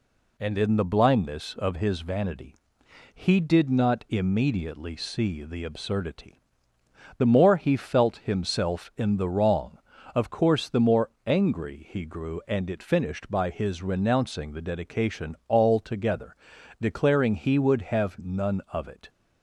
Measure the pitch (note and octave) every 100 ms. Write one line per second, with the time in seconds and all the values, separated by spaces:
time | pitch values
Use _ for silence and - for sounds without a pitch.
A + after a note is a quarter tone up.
0 | _ _ _ _ G#2 G2+ G#2 G#2+ F#2 G#2
1 | B2 B2+ D2+ D2 - - F#2+ E2+ G#2 F2
2 | E2 F#2+ G2 D#2 - _ _ _ _ -
3 | - - - F#3+ D#3 E3 C#3 B2+ B2 A#2+
4 | - G#2+ F#2+ G2+ C#3 G#2 D#2+ D#2 E2+ D#2+
5 | - - A2 D#2 D2 E2+ E2 D2+ - G2+
6 | E2 - - _ _ _ _ _ _ _
7 | - - B2 A#2+ F#3 F#3 C#3 C#3 - B2+
8 | A#2 - - F#2+ E2+ - F2 F2 - -
9 | A2 G2+ F#2 F#2 G#2+ F2 B1 - _ -
10 | - - A2+ - E3 D3+ - B2+ A#2 A2+
11 | A2+ _ - E3+ G3 E2+ D2 C#2+ D#2 G2
12 | D#2+ E2 D#2+ E2+ - G2+ F2+ F2 - E3+
13 | A#2+ - - G2+ F2+ - G#2+ E2+ F#2+ F#2
14 | G#2 B2+ B2 - D2+ D2+ E2 E2+ E2+ -
15 | A2+ - D#2 D#2+ _ A2+ A2+ A2+ - G#2
16 | A2 F#2+ - - - - - - A#2 -
17 | C#3+ C#3+ B2 G#2 C#3 C#3 C3+ C3+ G2 A2
18 | G2+ - F2+ F#2+ G2 G2 - E2+ D2+ -
19 | - _ _ _